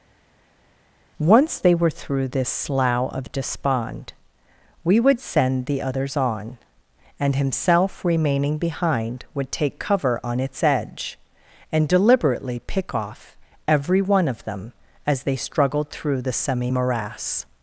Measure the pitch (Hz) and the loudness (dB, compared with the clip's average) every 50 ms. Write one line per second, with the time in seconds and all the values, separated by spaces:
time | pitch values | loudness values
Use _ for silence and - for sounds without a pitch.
0 | _ _ _ _ _ _ _ _ _ _ _ _ _ _ _ _ _ _ _ _ | _ _ _ _ _ _ _ _ _ _ _ _ _ _ _ _ _ _ _ _
1 | _ _ _ - 151 160 208 254 302 - - - - 180 175 165 170 165 - - | _ _ _ -2 4 6 6 6 6 4 -2 2 4 4 4 4 2 0 0 -2
2 | - - 139 135 135 131 - 135 127 - - - - - 139 135 131 123 123 123 | -6 -4 -2 -2 -2 0 -2 -2 -2 -2 -4 -8 -6 -4 0 0 2 2 2 0
3 | 127 135 131 131 127 - - 135 135 - - - - 139 135 123 113 113 113 113 | -2 -2 -4 -8 -8 -6 -6 -6 -6 -6 -10 -4 -2 0 0 0 -2 -4 -8 -10
4 | 123 - - _ _ _ _ _ _ _ _ _ _ _ _ _ - 165 196 226 | -12 -14 -20 _ _ _ _ _ _ _ _ _ _ _ _ _ 0 2 2 6
5 | 226 269 277 233 - - - 156 131 131 131 127 127 - 143 127 - 131 127 135 | 6 4 2 2 -4 0 2 2 2 4 2 0 0 -2 -4 -2 -2 -2 -2 -2
6 | 135 139 - 147 131 123 110 104 104 113 127 - _ _ _ _ _ _ _ _ | -4 -2 -2 0 0 0 -2 -4 -8 -12 -14 -16 _ _ _ _ _ _ _ _
7 | _ - - _ 143 139 135 139 139 139 127 - - - 170 175 185 196 - - | _ -20 -6 _ -2 0 2 2 0 0 -2 -2 2 2 4 4 2 0 -2 -4
8 | - 175 170 160 156 147 139 139 139 143 151 151 165 170 156 - 180 165 143 117 | -2 0 2 2 2 2 2 2 0 0 -2 -2 -2 -4 -2 -2 -2 0 0 0
9 | 113 113 120 123 - - _ 143 135 - - - 156 143 - _ - - 202 185 | -2 -4 -6 -8 -12 -8 _ -6 -6 -4 -2 -2 -2 -2 -2 _ -2 0 0 2
10 | - 131 120 110 - 120 120 123 131 135 - - - 151 139 117 107 95 92 - | 2 0 0 0 -2 -4 -2 -2 -2 -4 -4 0 2 2 2 2 -2 -6 -10 -12
11 | - - - _ _ _ _ _ _ _ - - - _ - 156 156 139 180 180 | -12 -12 -12 _ _ _ _ _ _ _ -20 -20 -10 _ 0 0 2 4 4 4
12 | 196 220 254 247 - 139 120 - - 123 123 120 _ - - 196 - - - 113 | 6 6 4 4 4 0 0 0 -4 -6 -6 -6 _ -2 -2 -2 -2 -2 -4 -4
13 | 104 104 131 - - - - - - _ _ _ _ - 156 143 139 156 185 196 | -4 -4 -10 -16 -20 -20 -20 -20 -20 _ _ _ _ 0 2 2 2 2 2 2
14 | 196 185 202 190 180 143 120 - - 110 101 98 98 117 _ _ - _ _ _ | 2 2 2 2 2 0 -2 -4 -6 -8 -6 -6 -8 -12 _ _ -20 _ _ _
15 | _ - 143 127 - 143 135 127 - - - - 139 135 139 147 151 _ - - | _ -2 -2 0 0 -2 -2 -2 -6 -4 0 0 0 2 2 -2 -4 _ -8 -6
16 | - 151 139 127 123 131 123 - - - 131 123 123 123 127 127 127 127 123 113 | -2 -2 -2 0 -2 -4 -4 -4 -2 -2 -2 -2 -2 0 0 0 0 0 -2 -2
17 | 104 104 117 - - - - - - _ _ _ | -4 -6 -10 -10 -10 -8 -8 -8 -10 _ _ _